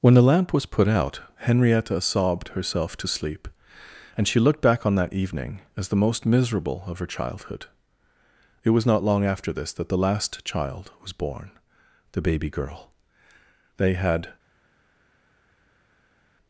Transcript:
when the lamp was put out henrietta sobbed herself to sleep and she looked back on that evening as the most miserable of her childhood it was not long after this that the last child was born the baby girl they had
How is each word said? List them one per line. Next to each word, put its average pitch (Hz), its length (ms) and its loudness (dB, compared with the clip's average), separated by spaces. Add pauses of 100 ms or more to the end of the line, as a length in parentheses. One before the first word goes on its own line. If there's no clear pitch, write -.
when 123 140 8
the 123 80 10
lamp 165 280 4
was 143 140 0
put - 220 2
out 95 340 0 (140)
henrietta 113 640 2
sobbed 92 480 -2
herself 87 480 -4
to - 100 -6
sleep 78 400 -6 (680)
and 107 120 0
she - 100 2
looked 135 220 4
back 120 260 2
on 101 80 4
that 90 180 0
evening 92 480 -6 (140)
as 101 140 -8
the 101 80 0
most 110 280 0
miserable 113 640 0
of 87 140 -8
her 85 60 -4
childhood - 600 -10 (960)
it 113 80 2
was 113 140 4
not 107 200 2
long 101 200 2
after 95 300 -4
this 73 180 -8
that - 160 -8
the 95 80 -2
last 95 480 -2
child - 480 -8 (100)
was - 120 -16
born 73 360 -10 (640)
the - 100 -4
baby 78 280 0
girl 67 420 -10 (840)
they 95 160 2
had 87 400 -2 (2250)